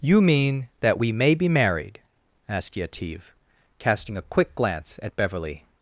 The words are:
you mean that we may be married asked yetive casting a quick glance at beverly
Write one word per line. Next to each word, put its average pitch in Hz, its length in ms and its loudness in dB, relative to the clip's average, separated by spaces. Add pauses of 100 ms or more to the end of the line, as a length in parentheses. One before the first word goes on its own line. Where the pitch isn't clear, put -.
you 175 160 6
mean 139 480 2 (120)
that 110 200 2
we 117 140 0
may 131 240 4
be 175 140 0
married 98 500 0 (480)
asked 98 300 -4
yetive 85 580 -8 (460)
casting 107 360 -2
a 90 60 -8
quick - 320 -2
glance 92 480 -4
at - 140 -10
beverly 90 480 -4 (180)